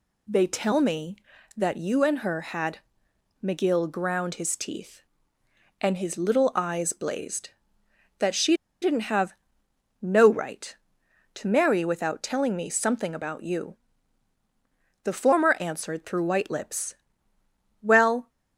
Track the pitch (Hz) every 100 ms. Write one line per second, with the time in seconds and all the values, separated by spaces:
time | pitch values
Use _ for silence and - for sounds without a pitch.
0 | _ _ - 202 180 - 214 269 262 156
1 | 156 196 _ - _ - 185 - 170 262
2 | 277 285 208 160 - 170 160 - _ _
3 | _ _ _ _ 190 175 185 175 170 175
4 | 180 180 180 - 170 - - - - -
5 | _ _ _ _ _ _ _ _ 196 185
6 | 185 170 185 247 262 - 175 170 165 -
7 | 151 - - - - _ _ _ _ _
8 | _ _ 196 - - 330 _ _ 359 277
9 | 220 208 196 - _ _ _ _ _ _
10 | 185 202 220 - 143 - - - _ _
11 | _ _ _ - 190 240 339 190 170 170
12 | 160 156 - 254 277 180 165 - 220 240
13 | 180 160 156 156 165 175 - - _ _
14 | _ _ _ _ _ _ _ _ _ _
15 | - 185 254 320 320 - 175 156 - 160
16 | - 180 170 190 - 156 - - - -
17 | _ _ _ _ _ _ _ _ 208 220
18 | 226 240 240 _ _